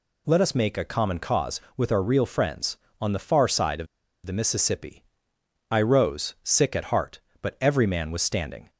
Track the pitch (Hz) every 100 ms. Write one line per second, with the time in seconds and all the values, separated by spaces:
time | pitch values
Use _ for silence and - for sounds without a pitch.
0 | _ _ - 170 185 127 107 98 85 -
1 | 104 85 - 110 65 - - - 120 104
2 | 95 135 117 - 92 62 - - _ _
3 | 107 98 - 156 120 - 82 76 82 _
4 | _ _ - 95 113 104 - 95 71 -
5 | _ _ _ _ _ _ _ 110 110 135
6 | 90 73 - - - - 143 87 - 110
7 | 71 - _ _ 101 _ 135 143 107 87
8 | 78 82 - 95 73 55 -